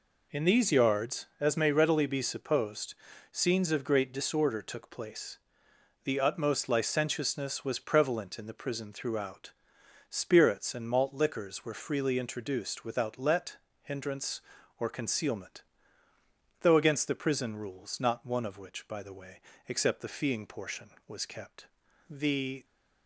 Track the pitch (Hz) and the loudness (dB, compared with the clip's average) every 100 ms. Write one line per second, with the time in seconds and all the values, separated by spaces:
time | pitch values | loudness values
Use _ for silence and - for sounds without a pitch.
0 | _ _ _ 147 165 233 226 139 117 104 | _ _ _ 0 4 4 4 6 6 4
1 | 120 - - _ 147 151 156 147 160 156 | -2 -8 -12 _ 0 2 4 4 4 4
2 | 139 135 120 113 - 147 107 107 - - | 2 -2 -4 -8 0 0 0 -6 -12 -14
3 | - - - - 180 185 175 156 131 139 | -20 -20 -14 -2 2 2 2 0 4 2
4 | 131 127 - 156 151 110 - 117 - - | 2 -4 -2 0 0 0 -6 -12 -12 -12
5 | 110 - - - _ _ _ _ _ _ | -10 -10 -14 -16 _ _ _ _ _ _
6 | - 135 135 156 147 143 - 117 110 - | -4 2 2 2 0 0 2 2 2 0
7 | 151 - 139 - 139 - 135 123 - 151 | 0 -2 -4 -4 -6 -4 -4 -6 4 4
8 | 135 113 95 - 107 - 135 113 104 98 | 4 0 -6 -10 -12 -8 -6 -6 -8 -8
9 | 123 110 98 92 - _ _ _ - - | -4 -4 -4 -12 -20 _ _ _ -20 -20
10 | _ - - 175 135 98 - 123 117 123 | _ -8 6 8 8 6 -4 -6 0 2
11 | 135 135 151 120 98 92 120 107 - 143 | 2 0 0 0 -8 -10 -10 -10 -4 -2
12 | 135 127 123 123 117 131 95 - 113 117 | 0 -2 -2 -8 -4 -4 -4 -8 -4 -2
13 | 110 - 135 175 - - _ _ - 143 | -2 -2 0 0 -2 -20 _ _ -8 -6
14 | 143 135 - - - - _ _ 117 - | -6 -6 -8 -10 -14 -20 _ _ -6 -4
15 | 113 - 151 107 90 - _ _ _ _ | -4 -2 0 -2 -6 -18 _ _ _ _
16 | _ _ _ _ _ _ 175 160 151 147 | _ _ _ _ _ _ 6 6 6 2
17 | - 135 160 139 120 107 104 92 92 - | -2 -2 0 0 -2 -6 -8 -10 -12 0
18 | 127 120 123 123 110 95 95 - - 107 | 0 0 -4 -4 -4 -8 -14 -14 -10 -10
19 | 98 95 92 90 - - - 123 127 - | -10 -14 -16 -18 -20 -20 -8 0 0 0
20 | 110 - 147 113 104 - 95 - 107 - | -10 -4 -2 -2 -6 -10 -10 -10 -14 -20
21 | - 104 - - 98 - - _ _ _ | -16 -10 -10 -10 -14 -18 -20 _ _ _
22 | _ 143 147 139 131 135 _ _ _ _ | _ -2 0 0 -2 -8 _ _ _ _